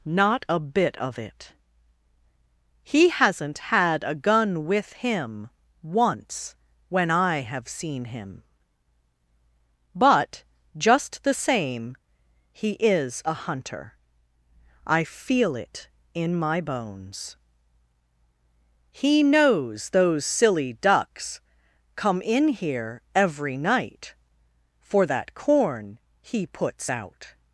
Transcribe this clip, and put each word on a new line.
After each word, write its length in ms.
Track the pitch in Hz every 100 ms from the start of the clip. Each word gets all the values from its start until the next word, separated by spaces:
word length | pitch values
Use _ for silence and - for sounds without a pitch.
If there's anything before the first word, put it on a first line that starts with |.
Not 420 | 156 175 202 233 -
a 100 | 165
bit 380 | 147 196 165 -
of 220 | 127 120
it. 340 | 107 _ - _ _ _ _ _ _ _ _ _ _ _ _ _
He 260 | - 294 349
hasn't 600 | - 233 175 147 147 -
had 340 | 220 175 156
a 120 | -
gun 500 | 151 196 220 214 170
with 280 | 151 208 -
him 560 | - 247 208 123 107 107 _ _ _
once 720 | 156 196 233 113 - - - _ _ _ _
when 220 | 180 170
I 300 | 165 185 151
have 260 | 113 135 117
seen 380 | - 165 135
him, 360 | 120 120 98 - _ _ _ _ _ _ _ _ _ _ _ _ _ _ _
but 500 | 180 269 175 - - _ _ _
just 480 | 156 208 269 - -
the 120 | 277
same 600 | 262 - 247 139 120 113 131 _ _ _ _ _
he 200 | - 214 -
is 420 | 220 185 131 -
a 80 | 156
hunter. 600 | 160 - 135 - 73 69 _ _ _ _ _ _ _ _ _ -
I 160 | 160
feel 520 | 156 - - 254 208
it 340 | 123 - - - _ _
in 200 | 170 165
my 260 | 175 156 165
bones. 760 | 147 127 110 98 95 98 - - _ _ _ _ _ _ _ _ _ _ _ _ _ _ _
He 320 | - 277 294
knows 680 | 285 302 294 190 123 107 -
those 340 | 190 180 156
silly 480 | - - 226 170 131
Ducks 680 | 117 196 180 - - - - _ _ _ _ _
come 260 | - 208 180
in 240 | - 240 311
here 540 | 220 165 127 113 120 _
every 420 | 190 196 147 143
night 600 | 131 165 247 110 - - _ _ _ _ _ _ _
for 260 | _ 202
that 300 | 170 127 -
corn 640 | - - 294 202 117 104 104 _ _
he 260 | - 233 175
puts 420 | - 165 - -
out. 460 | 120 95 _ - _ _